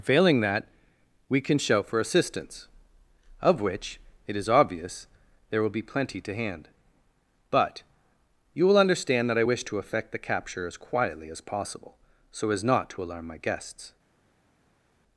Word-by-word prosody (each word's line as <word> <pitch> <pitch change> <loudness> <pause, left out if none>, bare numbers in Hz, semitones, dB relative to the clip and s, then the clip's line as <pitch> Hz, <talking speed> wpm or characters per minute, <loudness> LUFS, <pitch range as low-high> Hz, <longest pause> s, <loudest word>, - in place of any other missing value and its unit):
Failing 140 - +6
that, 105 0 0 0.6
we 135 +2 +3
can 150 +2 +2
shout 120 -8 +2
for 115 - 0
assistance, 110 0 -1 0.7
of - - +4
which, - - -4 0.3
it 105 - -6
is 100 -2 -4
obvious, 90 0 +3 0.4
there 110 - +1
will 110 - +1
be 110 +2 -4
plenty 125 -3 -4
to 100 0 -8
hand. 100 -10 -6 0.8
But, - - +2 0.7
you 170 +6 +3
will 200 +2 +7
understand 175 -11 +4
that 115 - +1
I 115 - +5
wish 120 +1 +2
to 105 - -5
effect 100 - -5
the - - -6
capture 90 - -4
as 85 - -9
quietly 80 0 -3
as 80 0 -11
possible, - - -8 0.3
so 110 - -3
as 105 0 -1
not 130 +2 +2
to 95 - -8
alarm 85 -2 -10
my 80 -1 -13
guests." - - -7
110 Hz, 160 wpm, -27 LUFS, 95-130 Hz, 0.8 s, will